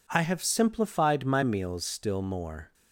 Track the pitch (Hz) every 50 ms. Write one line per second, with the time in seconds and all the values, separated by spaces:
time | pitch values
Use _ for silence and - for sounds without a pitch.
0 | _ _ - 170 165 160 185 175 - - - - 226 226 226 - 220 - - -
1 | 156 151 151 143 127 135 135 135 139 123 107 98 92 90 90 87 - - - -
2 | - 110 98 95 95 95 95 90 85 80 78 76 76 _ _ _ _ _